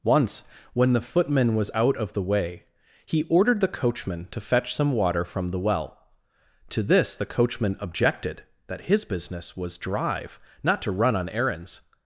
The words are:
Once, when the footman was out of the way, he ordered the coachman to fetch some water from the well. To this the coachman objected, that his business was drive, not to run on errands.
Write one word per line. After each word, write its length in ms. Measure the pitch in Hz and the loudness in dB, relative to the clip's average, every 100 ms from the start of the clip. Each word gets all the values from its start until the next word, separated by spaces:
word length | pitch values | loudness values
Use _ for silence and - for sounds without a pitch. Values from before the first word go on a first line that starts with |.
Once, 400 | 113 143 117 - - - - | 4 4 4 -2 -10 -20 -8
when 200 | 120 127 | 2 4
the 80 | 123 | 2
footman 540 | - 175 175 143 117 | 2 0 2 2 2
was 160 | 110 104 | 2 0
out 220 | 110 123 135 | 2 2 0
of 160 | 107 | -2
the 80 | - | -2
way, 440 | 92 101 87 90 _ _ _ _ | 0 0 0 -8 _ _ _ _
he 180 | - 160 | -2 -2
ordered 380 | 156 170 208 220 | 2 4 4 2
the 60 | 196 | 0
coachman 580 | - 123 117 - 85 92 | 0 -2 0 -6 -8 -8
to 140 | - | -10
fetch 320 | - 123 - | 0 0 0
some 200 | - 147 | -2 0
water 300 | 120 92 85 | 2 2 0
from 240 | 87 92 90 | -2 -4 -2
the 100 | 90 | -2
well. 480 | 101 90 69 _ _ _ _ _ _ _ - | 0 0 -4 _ _ _ _ _ _ _ -6
To 120 | - | -4
this 340 | 104 185 139 | 2 2 2
the 100 | - | -4
coachman 500 | 101 - 120 - 104 98 | -4 2 2 2 -2 -2
objected, 640 | 95 - 92 - 87 80 - _ - | -6 0 0 0 -8 -8 -18 _ -14
that 140 | 92 | -12
his 220 | - 208 | -2 -2
business 540 | - 92 - 87 - - | 0 -6 -6 -8 -8 -6
was 200 | 87 - | -6 -6
drive, 640 | - 104 160 87 76 - - - | -4 -4 -2 -4 -8 -18 -20 -6
not 180 | 147 202 | -2 -2
to 80 | 226 | -2
run 240 | 92 120 | 0 2
on 120 | 104 - | 2 -2
errands. 520 | 110 127 82 85 - _ _ | -2 -4 -4 -10 -12 _ _